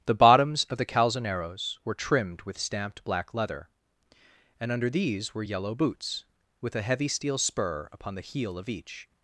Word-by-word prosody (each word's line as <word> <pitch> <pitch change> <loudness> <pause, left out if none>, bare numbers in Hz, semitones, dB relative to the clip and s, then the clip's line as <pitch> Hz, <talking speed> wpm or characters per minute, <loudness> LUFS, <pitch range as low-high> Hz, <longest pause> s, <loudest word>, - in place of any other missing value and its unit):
The 115 - +3
bottoms 140 +7 +9
of 130 - -5
the 125 - +1
calzoneros 110 -7 0
were - - -2
trimmed 85 -2 0
with 95 0 -11
stamped 100 -1 -4
black - - -4
leather; - - -4 0.9
and 115 +1 -4
under 120 0 0
these 110 - -2
were 110 - -4
yellow 105 0 -4
boots, 145 +3 -2 0.4
with 120 0 -5
a 115 - -1
heavy 130 +6 0
steel 140 0 -1
spur 75 - -1
upon 100 - -10
the 95 - -9
heel 105 -6 -6
of 90 - -9
each. - - -10
115 Hz, 175 wpm, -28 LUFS, 100-130 Hz, 0.9 s, bottoms